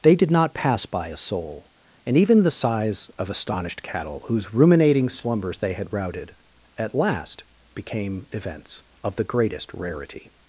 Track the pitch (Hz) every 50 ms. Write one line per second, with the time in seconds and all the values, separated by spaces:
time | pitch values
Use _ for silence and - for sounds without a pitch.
0 | - 156 180 170 190 156 165 165 165 151 - - - 139 123 - - - - 90
1 | 80 82 80 - - - 104 90 82 76 73 73 - _ _ _ _ _ _ _
2 | _ 120 123 156 202 196 233 220 190 165 - - - 117 113 110 107 110 101 -
3 | - - - - 98 92 95 - - - - - 90 - - - - - - 90
4 | 78 76 73 - - - 117 110 98 - 107 117 147 175 175 165 160 151 143 139
5 | 127 123 - - - 120 117 107 95 92 85 - - 95 90 95 98 - - 101
6 | 95 90 87 90 76 - - _ _ _ _ _ _ _ _ - 113 110 - 131
7 | 175 208 143 82 73 - - - - _ _ _ _ _ _ - 101 - - 110
8 | 101 98 95 92 - _ - 110 - 98 78 - - - - - _ _ _ _
9 | - 104 98 - 107 - - 120 113 104 - - - - - 87 90 90 82 73
10 | 69 - - - - - _ _ _